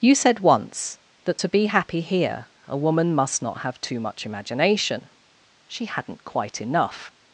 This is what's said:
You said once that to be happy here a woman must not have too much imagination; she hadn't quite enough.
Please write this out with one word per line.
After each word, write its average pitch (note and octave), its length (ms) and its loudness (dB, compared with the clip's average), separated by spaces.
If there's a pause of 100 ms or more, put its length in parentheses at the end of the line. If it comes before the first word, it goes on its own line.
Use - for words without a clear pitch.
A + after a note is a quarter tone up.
You C4 120 8
said A#3+ 240 4
once C3+ 580 2 (280)
that F3 120 0
to F3+ 120 -2
be G#3 180 4
happy F#3+ 360 0
here D3 480 -2 (180)
a C3+ 100 -6
woman D#3+ 380 2
must C3+ 260 0
not A#2 180 -6
have B2+ 220 -8
too A#2+ 200 -6
much A2 260 -8
imagination; A#2 840 -2 (600)
she - 160 -10
hadn't - 400 -8
quite - 360 -6
enough. C3 520 -2 (200)